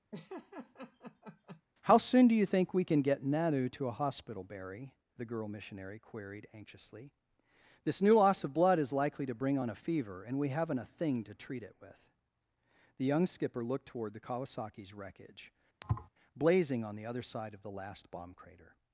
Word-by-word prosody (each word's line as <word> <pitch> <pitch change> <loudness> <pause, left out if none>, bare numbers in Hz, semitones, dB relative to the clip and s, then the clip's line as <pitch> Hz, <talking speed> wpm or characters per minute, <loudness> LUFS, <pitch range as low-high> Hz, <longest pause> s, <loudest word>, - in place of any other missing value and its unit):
"How 230 - +8
soon 250 +2 +7
do 230 - +5
you 210 -3 +4
think 185 -1 +1
we 185 -1 +3
can 155 -5 +3
get 140 0 0
Nanu 140 -3 0
to 140 - -5
a 120 - -6
hospital, 125 -8 -5
Barry?" 100 +7 -14 0.2
the 120 - -9
girl 115 -2 -7
missionary 105 -1 -12
queried 105 -2 -14
anxiously. 105 +4 -19 0.7
"This 155 +4 -2
new 210 +3 +8
loss 195 -3 +6
of 160 - -5
blood 180 +3 +5
is 145 -4 -2
likely 140 0 -2
to 125 - -5
bring 135 +4 -1
on 125 -2 -3
a 105 - -7
fever, 105 - -5
and 130 +4 -5
we 145 - 0
haven't 155 0 -2
a 115 - -9
thing 140 -9 -3
to 105 - -16
treat 130 +2 -11
it - - -17
with." - - -24 0.8
The - - -6
young 150 +7 +3
skipper 140 -8 -5
looked 130 +3 -5
toward 115 -5 -8
the 110 - -15
Kawasaki's 110 -5 -9
wreckage, 100 -2 -17 0.8
blazing 150 -6 +3
on 105 -1 -10
the 105 +1 -12
other 120 +1 -7
side 110 -2 -8
of 100 - -20
the 105 - -13
last 100 0 -12
bomb 90 +1 -14
crater. 85 -2 -25
125 Hz, 180 wpm, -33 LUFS, 105-150 Hz, 0.8 s, How